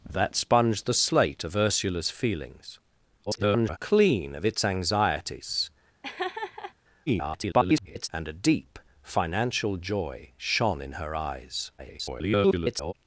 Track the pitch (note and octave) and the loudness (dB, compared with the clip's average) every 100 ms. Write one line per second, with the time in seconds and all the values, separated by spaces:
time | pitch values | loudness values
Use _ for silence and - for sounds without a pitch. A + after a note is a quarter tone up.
0 | - - G2+ - - A#2+ A#2 G#2 - A#2+ | -4 0 0 0 4 6 6 2 0 0
1 | - D#3+ F2 C#2 E2 G2 G#2+ - G2+ F2 | 2 4 2 0 -4 2 2 2 0 -2
2 | - - A#2+ F2 C2 - - - _ _ | -4 -2 -2 -2 -6 -14 -20 -20 _ _
3 | _ _ - - G#2 A#2 A2 - - G#3 | _ _ -8 0 2 2 0 -2 2 4
4 | G3+ A2 C#2+ C#2+ G2+ - G#2 F#2 F#2 G#2+ | 6 4 -2 -2 -2 0 0 0 0 2
5 | G2+ D2+ - C2 - - - _ _ _ | 2 0 -6 -12 -8 -6 -6 _ _ _
6 | - - F#4 A4 G#4 - G4+ _ _ _ | -14 -6 -6 -6 -10 -12 -16 _ _ _
7 | - G2 C#2+ D#2 G2 B2 F#2 D3+ - - | 0 0 0 -4 2 2 4 2 0 -10
8 | - E2 D#2+ D#2 C#3+ D3 - - _ _ | -8 -6 -6 0 2 2 -2 -20 _ _
9 | - - E2+ F#2 A#2+ - A2 F#2+ F2 G#2 | -4 -2 0 0 0 0 -2 -4 -4 -4
10 | D#2 A#1+ - _ - - A2+ D2+ C#2 C2+ | -4 -8 -16 _ -4 0 0 0 -6 -8
11 | D2+ D#2 D2+ C2 B1+ - - - C2+ - | -4 -4 -4 -6 -8 -10 -10 -12 -18 -10
12 | - B1 F2 G#2 G2 F#2 E2 - D2+ - | -8 -4 0 4 4 4 0 -2 -6 -8